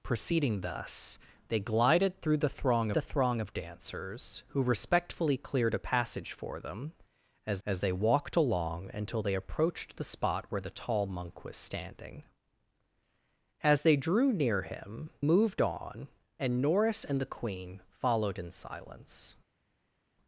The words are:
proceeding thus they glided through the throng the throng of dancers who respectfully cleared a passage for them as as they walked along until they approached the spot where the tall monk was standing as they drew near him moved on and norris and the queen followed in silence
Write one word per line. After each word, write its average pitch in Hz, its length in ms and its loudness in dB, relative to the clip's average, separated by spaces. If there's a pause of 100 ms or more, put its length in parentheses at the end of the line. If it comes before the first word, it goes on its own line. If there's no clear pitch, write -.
proceeding 123 580 0
thus - 580 -2 (300)
they 113 100 0
glided 127 600 2
through 151 160 2
the 143 120 0
throng 117 420 2
the 139 120 2
throng 123 400 0
of 104 120 -4
dancers 90 960 -6
who 135 160 0
respectfully 147 720 2
cleared 117 380 0
a 101 60 -2
passage 120 520 -2
for - 280 -8
them 113 340 -8 (520)
as 101 200 -2
as 95 140 -2
they 95 140 0
walked 110 420 0
along 90 580 0
until 104 300 -4
they 98 120 0
approached - 600 -2
the - 80 -6
spot 95 460 -2
where 101 120 -2
the 90 100 -8
tall 104 360 -2
monk 87 380 -8
was - 100 -6
standing - 680 -6 (1400)
as 147 200 6
they 156 140 6
drew 214 360 2
near 117 300 2
him 110 560 -10
moved 185 420 4
on 104 460 -4 (320)
and 123 200 0
norris 202 440 2
and 139 180 0
the 131 40 0
queen 92 540 -6 (100)
followed 110 480 0
in 87 120 -6
silence - 840 -6 (920)